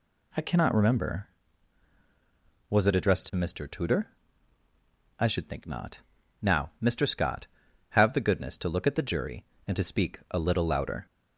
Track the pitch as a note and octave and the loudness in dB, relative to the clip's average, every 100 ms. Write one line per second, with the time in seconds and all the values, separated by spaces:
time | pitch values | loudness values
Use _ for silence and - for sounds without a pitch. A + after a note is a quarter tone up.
0 | _ _ _ - - E3+ D#3+ G#2+ G#2 B2 | _ _ _ -8 0 2 4 4 4 2
1 | - - - _ _ _ _ _ _ _ | -2 -4 -8 _ _ _ _ _ _ _
2 | _ _ _ _ _ _ _ G#2 F#2+ F2+ | _ _ _ _ _ _ _ 2 4 4
3 | G2 F2+ - F2+ F2 - D2 - E2+ C3 | 2 2 0 -4 -4 -4 -10 -4 0 0
4 | - _ _ _ _ _ _ _ _ _ | 0 _ _ _ _ _ _ _ _ _
5 | _ - A#2 F#2+ D#2+ D#2 - B1 - - | _ -2 -2 -2 -6 -12 -10 -10 -10 -16
6 | _ _ _ _ G2+ D#2+ C#2+ _ A2+ - | _ _ _ _ 0 0 0 _ -2 0
7 | C#3+ - C#2 - - _ _ _ _ - | -2 0 -2 -4 -16 _ _ _ _ 4
8 | A2 C#3 A2 F#2 C2+ - F2 E2+ - - | 4 4 0 -2 -4 -6 -4 0 0 -2
9 | C3+ D#2+ C2+ A#1+ _ _ - F#2+ F#2 - | -4 -4 -4 -10 _ _ -6 -2 -2 0
10 | E2+ - _ F2+ E2 F2 E2+ C#2 C#2 - | -2 -4 _ -2 0 0 0 0 -2 -8
11 | - _ _ | -12 _ _